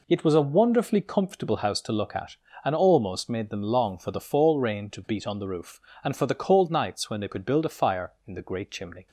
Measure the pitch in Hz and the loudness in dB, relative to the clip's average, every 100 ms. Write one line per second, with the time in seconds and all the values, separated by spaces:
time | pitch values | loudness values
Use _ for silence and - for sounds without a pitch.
0 | _ 165 165 156 139 160 240 226 - 202 | _ 2 6 4 4 4 4 4 2 0
1 | - - 185 - 185 107 104 95 - 107 | 2 -2 -2 -4 -2 0 0 -2 -2 -4
2 | 101 - - - _ - 139 156 185 160 | -2 -6 -8 -18 _ -6 -4 2 6 6
3 | 101 92 - 117 107 104 104 123 110 90 | 2 -6 -4 -4 -4 -6 0 0 0 -4
4 | - 98 - 143 160 151 120 104 104 - | -8 -8 -2 2 4 2 0 -4 -8 -12
5 | 92 104 107 101 98 90 - - _ - | -6 -4 -4 -6 -6 -6 -10 -20 _ -8
6 | 147 139 139 - - 190 175 160 104 - | -6 -2 -2 -2 4 4 4 0 -2 -6
7 | - 107 98 104 95 147 156 - 120 92 | -6 -4 -4 -6 0 0 0 0 0 0
8 | 90 _ - 87 - 92 101 - 92 87 | -6 _ -14 -14 -8 -8 -8 -10 -12 -14
9 | _ | _